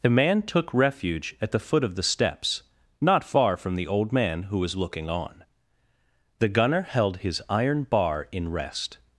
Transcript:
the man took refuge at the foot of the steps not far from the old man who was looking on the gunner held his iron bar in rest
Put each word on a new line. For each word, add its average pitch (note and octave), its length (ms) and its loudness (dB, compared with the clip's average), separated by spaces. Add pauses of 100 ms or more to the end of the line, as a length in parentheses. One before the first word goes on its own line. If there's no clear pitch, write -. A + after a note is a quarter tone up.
the B2+ 80 4
man D3+ 320 4
took F3 320 -2
refuge B2 680 0
at - 100 -2
the G#2+ 100 0
foot D3+ 240 0
of F#2+ 100 -4
the F#2 80 -4
steps - 600 -2 (400)
not F3 200 2
far G#2+ 360 2
from F#2 180 -4
the F2 100 -4
old G#2 280 0
man F#2 300 0
who G2 140 -4
was F2+ 180 -2
looking E2 340 -6
on E2+ 340 -6 (920)
the A2+ 100 2
gunner A#2+ 340 2
held G2+ 360 0
his F2+ 320 -4
iron C3+ 340 0
bar E2 480 0
in E2+ 180 -4
rest - 480 -8 (200)